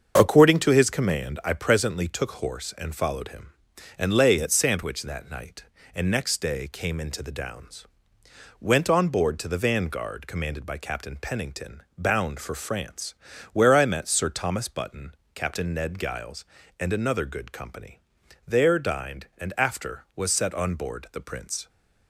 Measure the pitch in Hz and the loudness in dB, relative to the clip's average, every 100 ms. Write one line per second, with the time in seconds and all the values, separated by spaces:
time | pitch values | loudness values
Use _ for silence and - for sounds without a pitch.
0 | _ - 107 151 156 160 - 135 131 - | _ 4 8 10 10 10 6 6 6 2
1 | 110 76 64 71 - 85 - 110 113 87 | 0 -2 -4 -6 -4 -2 4 4 4 -2
2 | 87 - 131 - 64 62 - - 82 80 | -4 -2 -6 -4 -6 -6 -12 -10 -10 -4
3 | 82 67 62 - - _ _ - - - | -4 -4 -10 -14 -18 _ _ -20 -20 -4
4 | 92 110 135 87 76 - 143 95 80 69 | 2 6 6 6 2 2 2 0 -4 -8
5 | - 69 - 65 64 - - _ - 87 | -8 -10 -10 -12 -12 -18 -20 _ -12 -2
6 | 90 117 - - 80 69 69 - 87 80 | 0 0 -2 -2 -2 -4 -6 -8 -6 -6
7 | 76 - - 73 65 58 - - - _ | -6 -8 -8 -8 -10 -12 -18 -20 -20 _
8 | _ _ _ - - _ 101 135 170 170 | _ _ _ -20 -20 _ 2 2 4 2
9 | 180 113 80 76 85 87 117 113 82 65 | 4 2 2 0 -4 0 0 0 -2 -4
10 | 55 53 - 87 76 73 - 71 - 73 | -8 -10 -8 -6 -6 -6 -10 -10 -8 -10
11 | - 69 - 123 73 - - - _ - | -10 -12 -8 -6 -8 -10 -14 -16 _ -4
12 | 85 110 82 73 - - - 107 - - | 0 0 -2 -6 -10 -10 -6 -6 -6 -10
13 | - - - - - 110 120 139 135 80 | -14 -14 -20 -20 -6 4 6 8 4 0
14 | - - 82 - 90 95 120 - 58 71 | -2 -2 -2 -2 -2 -2 -4 -8 -8 -10
15 | 71 - _ - 76 - 87 82 80 95 | -16 -18 _ -6 -6 -4 -4 -2 -4 -4
16 | 69 62 58 57 - - - - 87 107 | -8 -8 -12 -16 -20 -20 -20 -8 -4 0
17 | 120 110 69 67 60 - 62 - 52 - | 0 -2 -4 -8 -12 -14 -14 -14 -18 -20
18 | _ _ _ - - 117 156 170 131 69 | _ _ _ -20 0 4 4 4 0 -4
19 | 65 69 - _ 92 - 131 - 65 - | -8 -14 -18 _ -8 -2 -2 -2 -10 -10
20 | _ - 95 - 98 - 90 85 67 60 | _ -4 -2 0 0 -2 -2 -2 -6 -8
21 | - - - 62 53 - - _ _ _ | -12 -14 -10 -12 -8 -10 -10 _ _ _